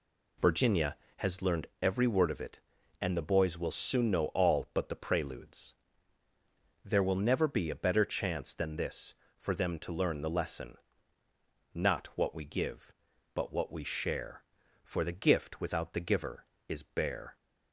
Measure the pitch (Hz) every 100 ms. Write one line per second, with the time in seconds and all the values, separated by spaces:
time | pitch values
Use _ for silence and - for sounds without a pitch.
0 | _ _ _ _ 87 85 123 95 73 -
1 | _ - 98 90 92 85 - _ 95 95
2 | 123 98 85 73 62 - _ _ _ _
3 | 95 87 80 95 95 82 85 - - 127
4 | 117 87 78 - 90 73 - - - -
5 | - 90 71 64 - - - - _ _
6 | _ _ _ _ _ _ _ _ 98 101
7 | 95 95 107 131 156 117 82 73 90 92
8 | 101 - 95 80 - - 80 78 73 -
9 | - - _ _ - 90 90 80 - 85
10 | 90 76 78 85 78 - 60 - _ _
11 | _ _ _ _ _ _ _ 85 98 85
12 | - - 80 78 73 95 73 62 - _
13 | _ _ _ - - 80 82 82 71 -
14 | 90 71 55 - _ _ _ _ - 92
15 | 82 90 156 98 - - 85 82 82 -
16 | 87 98 67 60 _ _ - 76 - -
17 | 76 58 55 - _ _ _